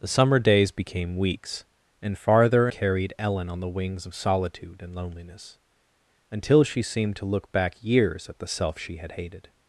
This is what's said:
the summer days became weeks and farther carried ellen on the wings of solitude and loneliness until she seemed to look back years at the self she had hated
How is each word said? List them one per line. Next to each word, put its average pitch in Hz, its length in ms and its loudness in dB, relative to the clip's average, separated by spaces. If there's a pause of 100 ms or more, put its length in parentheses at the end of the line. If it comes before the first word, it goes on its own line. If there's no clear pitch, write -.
the 98 60 -10
summer 131 320 4
days 101 320 4
became 90 440 -6
weeks - 480 -4 (380)
and 101 160 -6
farther 117 500 4
carried 95 500 -2
ellen 98 320 -2
on 87 100 -8
the 92 80 -6
wings 92 380 -6
of 87 80 -14
solitude 92 680 -4
and 87 100 -14
loneliness 87 640 -12 (720)
until 135 320 4
she 123 220 0
seemed 104 320 -2
to 101 100 -10
look 98 260 -4
back 92 300 -2
years 107 480 2
at - 80 -16
the 85 80 -10
self 80 320 -4
she 85 200 -12
had 80 160 -14
hated 87 360 -14 (180)